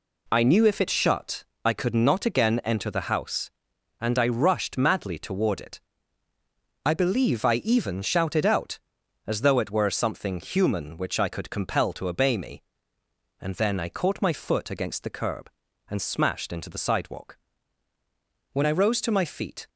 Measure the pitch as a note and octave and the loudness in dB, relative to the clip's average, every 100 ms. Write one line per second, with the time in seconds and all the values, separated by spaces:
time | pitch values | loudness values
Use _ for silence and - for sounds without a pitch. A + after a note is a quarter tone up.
0 | _ _ _ A#2 A#2+ F#3+ A3+ - F#3+ - | _ _ _ 4 6 6 6 4 -2 0
1 | E3+ F#2+ - - - _ A2+ A2 B2+ A2+ | 2 0 -4 -12 -12 _ -2 0 0 4
2 | A#2+ F3+ A3+ C3+ A2 A#2 A2 A2 A2 G2 | 4 4 0 2 2 2 0 -2 -2 -4
3 | - G#2 - - - _ _ _ _ _ | -2 -4 -2 -8 -8 _ _ _ _ _
4 | A#2 B2 A#2+ A#2 D#3+ D3+ - - C#3+ F#3 | 0 2 2 2 2 2 -4 0 2 2
5 | G2 E2 - F#2+ A2 F#2+ - - _ _ | -2 -8 -6 0 0 0 -6 -18 _ _
6 | _ _ _ _ _ _ _ _ D3 D#3 | _ _ _ _ _ _ _ _ -2 0
7 | F3+ A3 B3+ A#2 B2 A#2 - A#3+ A2+ F2+ | 0 2 0 2 2 2 2 0 2 -4
8 | F#2+ F3 E3 D#3+ F3+ F3 - - _ _ | -2 0 2 2 2 0 -2 -14 _ _
9 | _ _ - G#2+ C#3 C3 G2+ G#2 G2+ - | _ _ -6 0 2 2 2 2 2 2
10 | A#2 F#2+ G2+ F2+ - F#3+ F3 F#2 D2+ E2 | -2 -2 -4 -4 -2 2 2 2 -4 -8
11 | F#2 - G2 - - G#2 F#2+ C#3+ A2 - | -4 0 0 -2 -6 -4 -2 0 0 -2
12 | F#2 F2 C3+ A2+ B1 C#2+ _ _ _ _ | -4 0 0 0 -6 -14 _ _ _ _
13 | _ _ _ _ F#2+ F#2+ G#2+ G2 E2+ - | _ _ _ _ -8 -2 -2 -2 -4 -2
14 | F#3 G3 F#3+ D3+ - C#3 - F#2+ F#2 - | -2 0 -2 -2 -2 -2 -2 -6 -6 -4
15 | A2 - G#2+ C2+ - _ _ _ _ G2+ | -8 -4 -4 -4 -12 _ _ _ _ -6
16 | - - D3 - - E2+ E2+ E2 - A2 | -4 0 0 0 -6 -8 -8 -6 -2 -2
17 | - - - - _ _ _ _ _ _ | -2 -12 -14 -20 _ _ _ _ _ _
18 | _ _ _ _ _ C3+ D3 D#3 G3+ A#3+ | _ _ _ _ _ 0 0 4 2 2
19 | - G3+ E3+ - F#2+ - - | 0 0 0 -4 -8 -8 -18